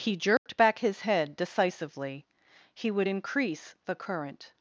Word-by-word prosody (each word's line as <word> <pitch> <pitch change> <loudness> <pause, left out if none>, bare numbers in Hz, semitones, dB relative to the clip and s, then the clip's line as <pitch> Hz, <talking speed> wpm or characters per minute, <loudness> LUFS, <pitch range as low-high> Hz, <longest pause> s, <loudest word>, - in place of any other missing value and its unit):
He 215 -4 0
jerked 205 +8 +2
back 220 -1 +7
his 215 -4 0
head 165 -9 +1
decisively; 160 -7 -2 0.5
he 230 - -3
would 200 -2 +1
increase 195 - -2
the 185 - -2
current. 155 -9 -8
195 Hz, 145 wpm, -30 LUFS, 155-215 Hz, 0.5 s, back